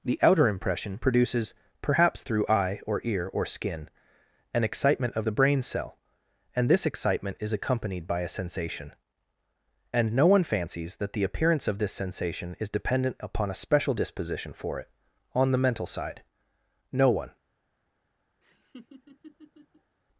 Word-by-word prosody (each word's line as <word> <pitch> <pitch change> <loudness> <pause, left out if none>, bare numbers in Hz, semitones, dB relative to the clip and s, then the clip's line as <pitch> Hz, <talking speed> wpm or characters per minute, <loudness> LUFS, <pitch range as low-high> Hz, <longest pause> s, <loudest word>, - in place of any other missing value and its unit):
The 125 - -1
outer 155 -8 +7
impression 95 -1 -3
produces, 125 -2 +2 0.3
perhaps 170 +4 +3
through 110 -4 0
eye 100 -2 +2
or 105 -1 -2
ear 100 -7 -2
or - - -1
skin, 80 -2 -4 0.6
an 120 - +2
excitement 130 +1 +2
of 110 0 -2
the 110 - 0
brain 135 +4 +4
cell - - -2 0.6
and 125 -1 +2
this - - +5
excitement 100 -1 -1
is 105 0 -4
accompanied 105 -6 -2
by 85 0 -1
a 90 - -4
sensation; 85 -2 -4 1.0
and 115 -2 +2
no 135 +6 +5
one 195 0 +7
fancies 85 - -4
that 100 -1 -5
the 105 - -1
appearance 160 - +1
of 100 -1 -1
this 105 -3 0
sensation 90 -2 -3
is 110 - -4
dependent 130 +5 -1
upon 105 -3 -4
a 95 - -4
special 145 +1 +2
disposition - - -4
for - - -6
it - - -18 0.4
on 130 +1 +3
the - - +4
mental 130 -2 +1
side. - - -4 0.7
No 135 0 +5
one - - 0
110 Hz, 145 wpm, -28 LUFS, 95-130 Hz, 1.0 s, outer